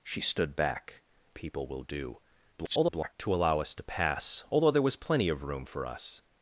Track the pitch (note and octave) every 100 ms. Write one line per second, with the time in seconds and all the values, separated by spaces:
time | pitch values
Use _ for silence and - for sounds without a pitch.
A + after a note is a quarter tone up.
0 | - D2 - - D#2+ C#2 D2 B1+ - -
1 | _ _ _ - D2+ C#2 C2 C2 C2 D2
2 | C2 A1+ _ _ _ - D#2+ - D#3+ E2
3 | D2+ - - F2+ E2+ D#2 D2+ - - -
4 | D#2+ C#2+ - - - D3+ D#3 D3 C3+ -
5 | - D3+ F2+ D2 C#2 C#2 C#2 C#2+ B1+ A#1+
6 | - - _ _